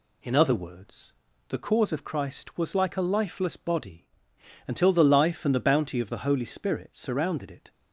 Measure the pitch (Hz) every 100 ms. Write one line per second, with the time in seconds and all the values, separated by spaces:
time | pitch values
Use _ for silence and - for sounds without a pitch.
0 | _ _ 123 131 147 110 85 90 95 -
1 | - _ _ _ _ 139 - 220 214 151
2 | - 151 143 - - - 165 190 185 -
3 | 180 208 202 - 180 - - 170 98 85
4 | _ _ _ _ - - - 120 185 175
5 | 147 139 165 - - 131 143 147 147 120
6 | 113 110 135 139 117 - 202 131 - -
7 | - 127 175 165 92 - - _ _